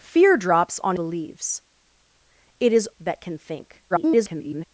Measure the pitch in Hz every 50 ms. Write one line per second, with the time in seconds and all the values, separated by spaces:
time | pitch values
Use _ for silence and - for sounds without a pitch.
0 | _ - - 330 370 392 370 247 180 180 170 165 175 - - - - 190 180 180
1 | 165 165 170 170 156 - - _ - - - - _ _ _ _ _ _ _ _
2 | _ _ _ _ _ _ _ _ _ _ _ _ 247 233 220 226 202 220 _ _
3 | 170 180 160 _ - 180 165 151 _ - 165 135 - _ - _ _ _ 185 170
4 | - 320 320 233 214 190 170 151 - 147 147 147 165 _